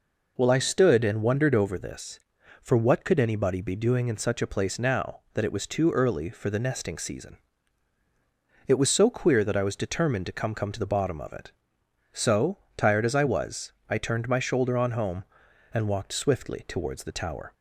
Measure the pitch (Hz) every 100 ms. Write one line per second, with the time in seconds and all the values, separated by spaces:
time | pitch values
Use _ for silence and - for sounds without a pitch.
0 | _ _ _ - 123 131 - - 190 117
1 | 113 110 110 139 151 120 98 90 - -
2 | - - _ _ _ - - 123 113 160
3 | - 156 117 107 98 92 101 98 113 123
4 | 123 107 - 113 113 - 95 - 123 120
5 | - - _ - 107 101 - - 165 -
6 | 127 80 85 - 104 104 131 127 - 80
7 | - 64 - - _ _ _ _ _ _
8 | _ _ _ _ _ _ - 131 139 -
9 | 220 - 185 117 104 98 98 - 113 -
10 | 165 110 90 - 113 107 101 101 98 101
11 | 92 78 57 - - _ _ _ _ _
12 | _ - - 104 151 196 _ - 110 104
13 | 117 139 143 87 57 - - _ _ 110
14 | - 113 117 127 - 127 123 123 123 120
15 | 101 90 - _ _ _ _ 117 107 98
16 | - - - 131 - - - 98 73 67
17 | - - 87 64 50 _